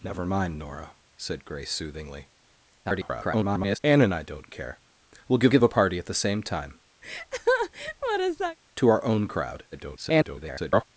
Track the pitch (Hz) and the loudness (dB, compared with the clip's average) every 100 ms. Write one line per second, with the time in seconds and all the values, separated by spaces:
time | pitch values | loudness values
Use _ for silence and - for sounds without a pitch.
0 | 95 92 90 98 92 76 69 71 78 _ | -6 -4 0 0 0 -4 -10 -12 -14 _
1 | _ _ - 76 - 73 69 - 80 73 | _ _ -8 -8 -8 -12 -8 -6 -8 -10
2 | 71 71 69 _ _ _ _ _ - 95 | -12 -14 -16 _ _ _ _ _ -4 -4
3 | - 60 - 110 101 98 98 101 151 143 | -4 -4 0 0 2 0 0 0 4 6
4 | 110 85 76 76 - - 64 - _ _ | 4 2 -6 -12 -12 -12 -12 -12 _ _
5 | _ - - 123 123 131 117 - 98 87 | _ -20 0 4 6 8 6 6 2 0
6 | - 92 104 104 110 85 71 - _ _ | -4 -2 0 -2 -4 -6 -6 -16 _ _
7 | - - - 508 - 508 392 - 587 622 | -14 -14 -10 -2 2 2 0 -6 -12 -6
8 | 523 403 370 320 359 330 _ - 120 110 | -2 0 0 -2 -6 -8 _ 2 4 4
9 | 120 107 104 90 65 - - 76 73 - | 2 0 0 -4 -6 -8 -14 -14 -14 -12
10 | - 160 - 69 76 67 - - - | 2 2 2 -4 -10 -8 2 2 2